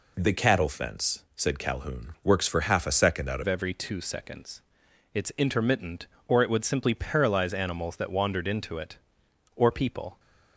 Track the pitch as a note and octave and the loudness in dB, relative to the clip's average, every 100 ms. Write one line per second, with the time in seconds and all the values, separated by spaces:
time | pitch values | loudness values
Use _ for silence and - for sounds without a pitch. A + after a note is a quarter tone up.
0 | _ - F#2 F#2 A#2+ F#2 D2+ - B1 G#1 | _ 0 0 2 4 4 2 0 -8 -4
1 | - - _ - D2+ C2+ C#2+ C2+ C#2+ B1 | -4 -4 _ -2 -2 -2 -4 -4 -6 -10
2 | A1+ - F#2 G2 - E2 D#2 F#2 D2 - | -12 -4 2 4 4 0 2 0 2 4
3 | F#2 - C2+ C2 G2 F#2 F#2+ F#2 - F#2+ | 4 4 -6 -4 -2 -2 -4 -6 -8 -8
4 | - - - D2 - - _ _ _ _ | -6 -10 -10 -16 -16 -20 _ _ _ _
5 | _ G#2 G2 - C#3 A#2+ A2+ B2+ F2 F2 | _ -4 -4 0 0 2 2 0 -2 -10
6 | - _ - B2 A#2+ A2+ - C3+ A#2+ A2+ | -14 _ 2 4 4 2 0 0 0 -2
7 | - D#3 C3 G2 F#2 G2 F#2 E2+ E2+ - | -2 2 2 2 0 -2 -4 -2 -6 -6
8 | G2+ F#2 G2+ F#2 F2+ G#2+ - D#2+ D#2 - | -4 0 0 0 -2 -4 -4 -10 -10 -16
9 | _ _ _ _ _ - A#2+ - B2+ - | _ _ _ _ _ 2 2 4 -4 -4
10 | - - _ _ _ | -12 -14 _ _ _